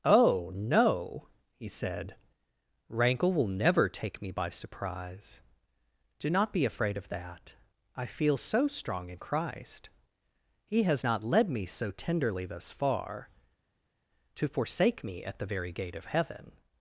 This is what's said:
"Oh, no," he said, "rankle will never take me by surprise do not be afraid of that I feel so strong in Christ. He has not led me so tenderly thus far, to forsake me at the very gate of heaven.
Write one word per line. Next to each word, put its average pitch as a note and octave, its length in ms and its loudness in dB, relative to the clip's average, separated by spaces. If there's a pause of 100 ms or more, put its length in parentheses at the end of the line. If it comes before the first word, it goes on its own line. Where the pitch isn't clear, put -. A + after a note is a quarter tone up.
"Oh, C#3 520 6
no," A2+ 720 2 (240)
he A#2 140 -12
said, F#2+ 480 -4 (760)
"rankle B2 440 2
will C#3+ 140 2
never A2 400 4
take - 320 -6
me F#2+ 120 -6
by F2+ 180 -2
surprise F2+ 920 -8 (760)
do - 100 -4
not F#3+ 240 2
be D#3+ 140 2
afraid G#2+ 320 -2
of F#2+ 140 -8
that F2+ 440 -10 (420)
I B2 100 -4
feel D3 320 2
so C4 280 2
strong F2+ 440 -4
in F2+ 80 -12
Christ. - 720 -6 (800)
He G#3+ 180 4
has D3 200 4
not A2+ 220 0
led F#3 240 4
me A2+ 160 -2
so G2+ 280 -2
tenderly A#2+ 520 0
thus F#2 280 -8
far, G#2+ 580 -2 (1040)
to D#3 100 0
forsake D#3+ 600 0
me F#2 180 -8
at G2 160 -8
the G#2 60 -4
very F#2 260 -4
gate F2+ 240 -6
of - 100 -10
heaven. - 460 -4 (280)